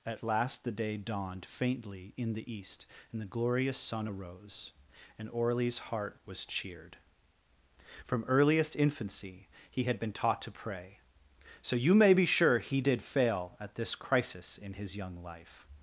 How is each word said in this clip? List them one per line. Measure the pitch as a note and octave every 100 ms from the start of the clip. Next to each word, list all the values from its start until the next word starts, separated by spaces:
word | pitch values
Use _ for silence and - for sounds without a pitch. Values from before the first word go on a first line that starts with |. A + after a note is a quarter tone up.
At | - A2
last | A2+ A2 B2+ -
the | B2
day | G#2+ G#2+ G#2+
dawned | G2+ G#2 F#2+ F#2
faintly | - - B2 B2+ G2+ G2 F#2 -
in | A2+
the | A2 -
east | G#2+ F#2 - - - -
and | A2+
the |
glorious | G#2 A#2 A#2+ B2 C3+ C3
sun | - A2
arose, | G#2+ G2 F2+ F2+ G2+ - - _ - - - -
and | A2
Orley's | A#2+ A#2 A#2+ A#2+ A#2+
heart | - A2 G#2 - -
was | F#2
cheered. | - - G2 F2 E2 - _ _ _ _ _ _ _ _ - -
From | - A#2+ A2+
earliest | C3 D3 D#3+ D3+ D3
infancy | D3 - G2+ - G2 F#2 - - -
he | -
had | B2 G#2+
been | A2+
taught | - A#2 A2
to | -
pray, | - A2+ F#2+ F#2 G#2 _ _ _ _ - -
so | - B2
you | C3
may | G#3 G#3
be | F#3 F3+
sure | - D#3+ A#2+
he | - C3+
did | C3 A#2+
fail | - C#3+ A#2+ G2 F2+ -
at | G#2 -
this | A2+ -
crisis | - C3 B2 F2+ - -
in | G2+
his | F#2+ G2+ G2+
young | F#2 F2
life. | F2 E2 E2+ - - -